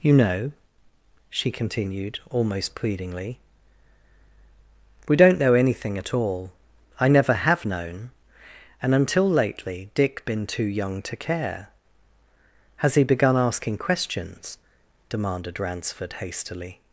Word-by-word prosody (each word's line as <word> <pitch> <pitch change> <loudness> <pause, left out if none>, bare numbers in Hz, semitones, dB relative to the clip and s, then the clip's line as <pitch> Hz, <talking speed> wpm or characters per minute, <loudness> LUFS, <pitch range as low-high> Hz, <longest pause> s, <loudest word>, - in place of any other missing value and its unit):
"You 150 -3 +5
know," 120 -1 +4 0.8
she - - -1
continued, 100 -3 -5
almost 110 -6 -2
pleadingly. 95 +1 -6 1.7
"We 150 - +5
don't 180 +2 +8
know 130 -3 +5
anything 120 -5 +2
at 95 - -8
all. 95 -6 -2 0.5
I 130 - +4
never 140 0 +6
have 170 -5 +2
known, 90 +4 -7 0.7
and 130 +1 +2
until 185 +8 +3
lately 100 - -2
Dick 140 -1 +1
been 110 -3 -4
too 115 - -3
young 100 -2 -4
to - - -8
care" 165 -1 -4 1.1
"Has 145 0 +2
he 145 - +7
begun 130 0 +4
asking 120 -4 0
questions?" 180 0 -3 0.5
demanded 90 -5 -5
Ransford 90 -3 -5
hastily. 90 +1 -8
110 Hz, 115 wpm, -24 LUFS, 95-135 Hz, 1.7 s, don't